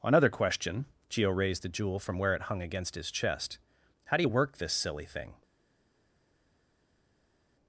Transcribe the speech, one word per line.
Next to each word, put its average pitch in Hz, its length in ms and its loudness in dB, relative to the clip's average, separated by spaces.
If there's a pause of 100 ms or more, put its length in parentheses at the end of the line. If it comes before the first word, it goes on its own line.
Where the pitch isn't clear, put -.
"Another 135 260 6
question," 98 560 -2 (240)
Geo 104 200 2
raised 95 320 0
the 95 60 -6
jewel 98 320 -2
from 90 180 -4
where 95 160 2
it - 80 -2
hung 95 200 -4
against 87 320 -6
his 82 160 -8
chest. - 480 -4 (480)
"How - 100 0
do 170 60 2
you 165 80 2
work 131 320 0
this 82 160 -4
silly 76 320 -4
thing?" 64 300 -12 (2250)